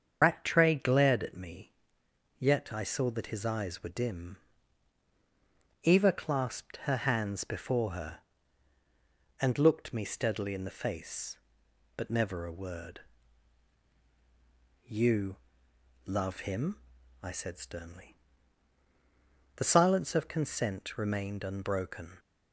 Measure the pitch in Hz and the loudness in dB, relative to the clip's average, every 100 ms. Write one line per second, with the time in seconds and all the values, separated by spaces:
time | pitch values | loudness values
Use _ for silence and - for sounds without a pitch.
0 | _ _ 165 - - - 160 147 - 135 | _ _ 4 4 2 6 6 4 4 6
1 | 139 120 - - 92 92 - _ _ _ | 6 4 -2 -8 -10 -12 -18 _ _ _
2 | _ _ _ _ 131 147 - 110 - - | _ _ _ _ 2 2 0 -6 -4 -2
3 | 127 117 - 104 110 110 98 85 87 85 | 0 -2 -6 -4 -4 -2 -4 -6 -8 -4
4 | 120 87 87 95 _ _ _ _ _ _ | -4 -4 -10 -14 _ _ _ _ _ _
5 | _ _ _ _ _ _ _ _ - 185 | _ _ _ _ _ _ _ _ 4 6
6 | 196 - - 139 127 - _ - - 127 | 6 2 -2 0 0 -6 _ -8 -2 0
7 | 135 113 104 101 - 104 - 127 107 87 | 2 2 0 -4 -6 -8 -2 0 0 -4
8 | 78 80 _ _ _ _ _ _ _ _ | -8 -12 _ _ _ _ _ _ _ _
9 | _ _ _ _ 131 123 156 151 - 117 | _ _ _ _ 0 6 4 4 -6 -6
10 | - - 117 107 101 95 95 - 120 82 | -6 -2 -2 0 -4 -4 -6 -4 -6 -6
11 | - - - - _ _ _ _ _ - | -10 -12 -12 -14 _ _ _ _ _ -10
12 | - 113 104 90 85 85 95 85 82 - | -4 -2 0 -2 -6 -8 -8 -8 -12 -16
13 | - _ _ _ _ _ _ _ _ _ | -20 _ _ _ _ _ _ _ _ _
14 | _ _ _ _ _ _ _ _ - 107 | _ _ _ _ _ _ _ _ -8 2
15 | 120 110 98 - _ _ _ _ _ _ | 2 2 -2 -8 _ _ _ _ _ _
16 | - 98 95 - - 98 160 208 - - | -4 -2 -2 -4 -6 -4 -4 -6 -16 -20
17 | - - 92 - 92 85 - 85 85 87 | -20 -12 -10 -8 -10 -10 -12 -12 -12 -16
18 | - _ _ _ _ _ _ _ _ _ | -20 _ _ _ _ _ _ _ _ _
19 | _ _ _ _ _ - - 170 180 190 | _ _ _ _ _ -4 4 6 6 4
20 | 156 160 - 165 147 - 110 98 - - | 2 -2 -2 -2 -2 -2 -2 -2 -8 -4
21 | 104 104 98 101 95 98 98 98 92 - | -2 -2 -4 -6 -6 -6 -2 -2 -2 -8
22 | 85 90 _ _ _ | -14 -16 _ _ _